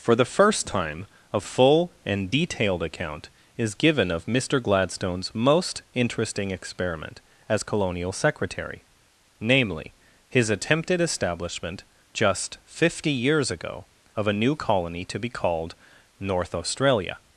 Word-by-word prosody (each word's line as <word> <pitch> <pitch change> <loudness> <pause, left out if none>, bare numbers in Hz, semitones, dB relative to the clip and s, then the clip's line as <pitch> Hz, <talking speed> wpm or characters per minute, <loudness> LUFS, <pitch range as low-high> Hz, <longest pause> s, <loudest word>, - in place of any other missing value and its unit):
For 115 - +5
the 125 0 +2
first 205 +2 +5
time 90 -2 -4 0.3
a - - 0
full 155 +7 +5
and 100 -2 -2
detailed 110 - +1
account 85 - -7 0.3
is 110 -3 -2
given 150 - +4
of 80 +6 -6
Mister 130 +3 +1
Gladstone's 95 -2 -1
most 145 +10 +2
interesting 115 -5 -1
experiment 90 -3 -7 0.3
as - - 0
Colonial 95 -3 -2
Secretary, 150 +7 -2 0.6
namely, 110 - +2 0.3
his 125 -4 +3
attempted 155 - +1
establishment, 85 - -3 0.3
just - - 0
fifty 165 -1 0
years 140 +1 +2
ago, - - -9 0.3
of 105 -1 -1
a 105 0 +1
new 130 +7 +3
colony 85 - -2
to - - -6
be 120 - -5
called 85 -6 -3 0.5
North 95 -2 -3
Australia. 130 +10 +1
110 Hz, 130 wpm, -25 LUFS, 90-135 Hz, 0.6 s, For